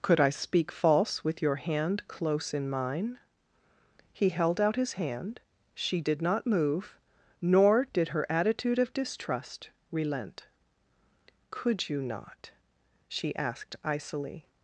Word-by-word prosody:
Could 170 -4 +5
I 140 -2 +6
speak 165 +3 0
false 165 +4 +3
with 160 +1 -2
your 145 -2 +2
hand 160 +5 -2
close 155 -3 -2
in 140 -1 -2
mine?" 140 - -3 0.9
He 195 -2 +3
held 170 +1 +1
out 210 +3 +3
his 255 -1 0
hand; 180 - -5 0.3
she 180 - -1
did 155 0 -1
not 190 +9 +1
move, 170 -2 +1 0.4
nor 200 +7 +7
did 175 -10 0
her 155 -2 -1
attitude 225 +9 +2
of 250 0 +2
distrust 270 -1 -5 0.2
relent. 150 - -4 1.0
"Could 235 -9 -1
you 145 -2 -2
not?" 115 -5 -9 0.6
she - - -3
asked - - -5
icily. 150 +1 -5
165 Hz, 130 wpm, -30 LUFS, 150-205 Hz, 1.0 s, nor